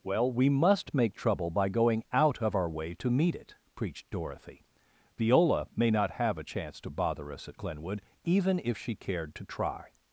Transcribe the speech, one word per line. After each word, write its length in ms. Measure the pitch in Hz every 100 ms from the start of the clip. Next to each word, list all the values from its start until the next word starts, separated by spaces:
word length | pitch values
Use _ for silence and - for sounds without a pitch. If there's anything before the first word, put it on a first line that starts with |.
"Well, 280 | 95 101 127
we 180 | 120 135
must 440 | 139 175 196 -
make 200 | 139 113
trouble 380 | - 120 92 85
by 180 | 87 98
going 340 | 107 117 113 -
out 300 | 127 151 -
of 140 | 110
our 140 | 98 85
way 260 | 78 80
to 160 | 87 127
meet 240 | 123 170
it," 200 | - - - _
preached 340 | - 101 73 -
Dorothy. 540 | 95 78 67 - 71 _ _ _ _ _ -
"Viola 500 | 113 131 170 82 73
may 160 | - 117
not 200 | 107 101
have 260 | - 117 85
a 60 |
chance 380 | 76 101 78 -
to 80 | -
bother 420 | 73 87 73 73
us 160 | 71 -
at 120 | -
Glenwood, 440 | 92 76 82 104 _ _
even 380 | - 190 185 185
if 140 | 117 113
she 180 | -
cared 400 | 107 - 87 80
to 100 | -
try." 440 | 98 - 87 62 - _ _